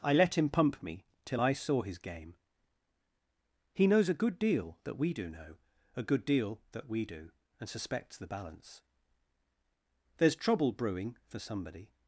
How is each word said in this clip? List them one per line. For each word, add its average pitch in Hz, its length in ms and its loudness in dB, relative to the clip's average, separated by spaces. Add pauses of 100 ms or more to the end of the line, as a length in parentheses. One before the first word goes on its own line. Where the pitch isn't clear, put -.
I 147 100 2
let 175 240 6
him 156 120 4
pump 156 320 4
me 87 240 -8 (200)
till 120 160 -2
I 131 140 4
saw 135 280 0
his 98 180 -6
game. 82 380 -12 (1400)
He 190 140 4
knows 202 220 6
a 185 40 0
good 185 260 -2
deal 120 460 0
that - 120 -6
we 165 160 0
do 101 160 -6
know, 80 280 -14 (400)
a 127 60 -6
good 135 220 0
deal 113 360 0 (100)
that 117 180 -12
we 110 160 -2
do, 82 260 -12 (280)
and 110 100 -10
suspects - 480 -8
the 95 100 -10
balance. 90 540 -12 (1400)
There's 160 180 4
trouble 156 380 2
brewing 101 440 -4 (100)
for 117 120 -10
somebody." 90 520 -10 (160)